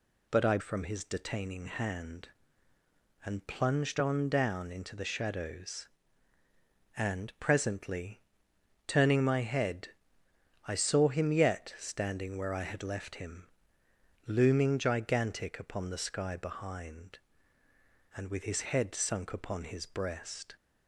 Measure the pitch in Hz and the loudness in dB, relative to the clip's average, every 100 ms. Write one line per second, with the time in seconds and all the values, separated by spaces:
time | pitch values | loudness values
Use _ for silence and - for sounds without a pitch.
0 | _ _ _ 113 110 104 - 104 85 101 | _ _ _ 4 6 4 2 -4 -4 -6
1 | - 92 - 113 95 92 90 - 113 90 | -4 -6 -4 -4 -4 -6 -8 -2 -2 -2
2 | 82 82 - _ _ _ _ _ _ _ | -6 -10 -14 _ _ _ _ _ _ _
3 | _ _ - 101 - - 127 143 143 - | _ _ -6 -6 -6 0 2 2 0 0
4 | 139 143 143 139 123 92 87 90 92 98 | 0 2 2 2 2 0 -4 -6 -8 -6
5 | 95 - 110 98 80 82 95 - - _ | -6 -2 -2 -2 -6 -8 -10 -12 -14 _
6 | _ _ _ _ _ _ _ _ _ - | _ _ _ _ _ _ _ _ _ -2
7 | 107 92 107 _ - 147 - 98 - 92 | 0 0 -6 _ 4 4 4 -2 -4 -6
8 | 92 - _ _ _ _ _ _ - 151 | -6 -14 _ _ _ _ _ _ 0 6
9 | 139 139 131 131 117 135 104 90 - _ | 6 6 4 2 0 0 0 -2 -12 _
10 | _ _ _ _ _ _ - 101 - 147 | _ _ _ _ _ _ -6 -2 4 6
11 | 147 135 156 156 147 95 - - - - | 6 4 2 6 6 4 -6 -12 -8 -2
12 | 101 95 95 95 95 95 92 101 98 101 | -2 -2 -4 -4 -2 -2 -4 -4 -4 -6
13 | - - 87 90 - _ _ _ _ _ | -6 -10 -10 -12 -18 _ _ _ _ _
14 | _ _ - 110 127 135 135 139 131 120 | _ _ -2 6 6 8 4 4 2 2
15 | 113 123 113 - 95 - 95 101 92 90 | 2 2 2 -2 -8 -8 -6 -4 -4 -4
16 | - - 95 87 90 - 98 92 82 80 | -6 -4 -4 -4 -6 -8 -8 -8 -10 -14
17 | 95 - _ _ _ _ _ _ _ _ | -16 -20 _ _ _ _ _ _ _ _
18 | _ - 98 98 - 98 - 139 104 - | _ -10 -4 -4 -2 -4 2 2 2 -2
19 | - 101 90 101 - 92 82 87 - - | -2 -2 -2 -8 -4 -6 -4 -8 -6 -4
20 | 92 80 - - - - _ _ | -4 -4 -10 -12 -12 -18 _ _